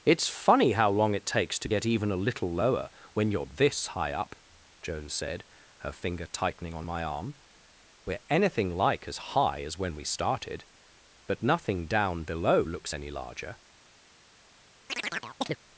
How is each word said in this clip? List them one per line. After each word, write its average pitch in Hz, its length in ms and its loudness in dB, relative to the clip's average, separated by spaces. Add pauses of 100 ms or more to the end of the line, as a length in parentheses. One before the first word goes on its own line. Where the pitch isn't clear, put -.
"It's - 240 4
funny 233 440 6
how 104 180 4
long 104 240 4
it 98 120 -2
takes - 340 0
to - 100 -4
get 101 180 2
even 107 260 2
a 95 60 0
little 95 360 -2
lower 95 360 2 (260)
when 107 160 2
you're 76 180 -2
this - 400 2
high 76 240 -4
up," - 240 -6 (440)
Joan 76 280 -8
said, 80 340 -6 (360)
her 73 120 -6
finger 85 360 -6
tightening 85 460 -4
on 80 140 -8
my 85 180 -4
arm. 80 320 -6 (720)
"We're 90 240 -4
anything 131 480 2
like 101 320 2
as 85 100 -8
high 73 440 0
as 76 160 -8
when 90 180 -2
we 73 80 -10
started. - 600 -4 (600)
But - 160 -2
nothing 110 460 0
down 95 360 0
below 90 380 2
looks - 320 -6
any 71 200 -8
larger." 67 460 -10 (2250)